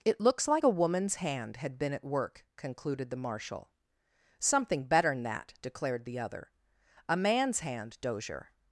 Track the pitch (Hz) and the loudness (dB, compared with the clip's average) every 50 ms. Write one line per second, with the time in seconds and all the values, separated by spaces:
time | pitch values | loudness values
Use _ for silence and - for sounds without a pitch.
0 | _ 226 220 - 208 240 262 - - 294 302 320 311 262 202 170 170 165 175 185 | _ 2 0 6 4 4 4 4 2 2 4 6 6 6 6 6 4 4 4 2
1 | 196 196 - - 180 156 139 127 113 110 107 120 151 139 131 127 147 143 143 - | 0 -2 -2 -2 -2 -2 -2 -2 -6 -8 -8 -6 -6 -8 -2 -2 -2 -2 -2 -4
2 | - 139 139 135 120 - _ - - _ _ - - 135 127 - - 151 139 131 | -4 -2 -2 0 -2 -2 _ -18 -20 _ _ -10 -10 -10 -10 -6 -4 -4 -4 -4
3 | 131 123 127 127 127 123 107 107 - - 98 - - _ _ _ _ _ _ _ | -4 -6 -6 -6 -4 -4 -6 -6 -6 -8 -10 -10 -10 _ _ _ _ _ _ _
4 | _ _ _ _ _ _ _ _ - - 285 277 254 - 180 139 131 127 160 160 | _ _ _ _ _ _ _ _ 0 2 2 2 2 2 -2 -2 2 4 4 4
5 | 170 156 139 127 117 113 104 - - - - - - - - - 156 135 123 117 | 6 4 0 0 -4 -4 -6 -6 -8 -12 -20 -12 -12 -12 -8 -4 -4 -2 -2 -4
6 | 120 120 120 123 117 101 104 - - _ _ _ _ _ _ _ _ _ _ - | -4 -6 -6 -6 -6 -6 -8 -10 -14 _ _ _ _ _ _ _ _ _ _ -14
7 | _ - 165 180 190 202 226 254 269 269 226 - 165 151 123 117 107 117 - _ | _ -2 -2 0 2 2 2 2 2 0 -2 -4 -4 -4 -6 -6 -8 -10 -12 _
8 | - 127 113 101 - - 80 67 - - _ _ _ _ | -4 -4 -4 -4 -6 -8 -10 -10 -12 -16 _ _ _ _